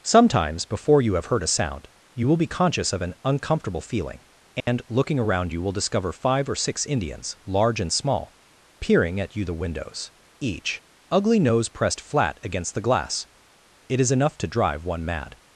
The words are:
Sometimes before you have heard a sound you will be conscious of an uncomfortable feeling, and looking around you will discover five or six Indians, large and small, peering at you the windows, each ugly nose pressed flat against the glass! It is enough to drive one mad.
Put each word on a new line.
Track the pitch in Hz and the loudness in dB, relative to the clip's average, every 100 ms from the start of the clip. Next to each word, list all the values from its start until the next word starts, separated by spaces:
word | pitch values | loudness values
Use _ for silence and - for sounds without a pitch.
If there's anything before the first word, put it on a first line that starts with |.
Sometimes | - 226 240 107 78 82 | 8 8 8 4 0 -4
before | - - - 147 | -6 -4 4 6
you | 117 | 6
have | 87 - | 0 0
heard | 120 | 0
a | - | 0
sound | - 82 69 - _ _ | 0 -2 -4 -14 _ _
you | - 117 | -2 2
will | 165 | 2
be | 160 | 0
conscious | - 180 123 85 | 0 0 2 -2
of | 92 | -2
an | 90 - | -4 -4
uncomfortable | 135 139 - 156 113 85 | -2 -2 0 -2 -2 -6
feeling, | - 110 71 - - _ _ - | -4 -4 -4 -10 -20 _ _ -6
and | 123 120 - | -2 -4 -2
looking | 117 139 143 | -2 0 0
around | 107 92 87 | 2 0 0
you | 82 | -2
will | 92 | -4
discover | 95 - 107 92 | -2 -2 -2 -4
five | - 127 131 135 | -2 0 0 -2
or | |
six | - - - - | -4 -4 -4 -2
Indians, | 131 80 64 - - | -2 -4 -8 -12 -12
large | - 95 113 110 | -2 2 2 2
and | 85 | -2
small, | - 139 104 - _ _ _ _ _ | -2 0 -2 -4 _ _ _ _ _
peering | - 202 85 95 | 2 2 2 -2
at | 95 | -6
you | 104 | -4
the | 90 | -6
windows, | 80 87 78 - - - _ _ _ | -4 -4 -6 -8 -12 -14 _ _ _
each | 131 120 - - _ _ _ | -6 -4 -6 -8 _ _ _
ugly | 185 208 226 | 0 4 4
nose | 135 117 113 | 4 4 0
pressed | - 104 - | -2 -2 -2
flat | - 147 92 - | -2 0 0 -2
against | 104 92 87 | -6 -6 -4
the | - | -4
glass! | 107 120 67 - - _ _ _ _ _ - | 0 0 -2 -8 -8 _ _ _ _ _ -6
It | 131 | 0
is | 131 | 2
enough | 131 147 - | 2 0 -2
to | 90 | -4
drive | 117 92 76 | 0 0 -2
one | 87 82 | -6 -4
mad. | 82 82 65 - _ | -4 -6 -8 -16 _